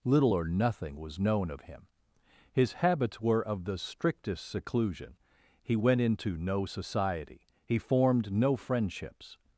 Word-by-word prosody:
Little 130 -3 +5
or 85 -4 +1
nothing 90 -3 -1
was 80 +2 -11
known 100 -3 +1
of - - -10
him; - - -18 0.7
his 130 -3 +3
habits 150 - +1
were 115 0 +2
of 105 -5 -5
the 100 -1 -3
strictest - - -3
seclusion, 110 - -3 0.4
he 115 - -1
went 125 +3 +4
into 110 -6 0
no 95 +4 -2
society, 95 -3 -4 0.2
he 115 -1 +1
formed 130 -5 +3
no 130 +7 +3
friendships. 120 -7 -4
110 Hz, 145 wpm, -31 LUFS, 95-125 Hz, 0.7 s, Little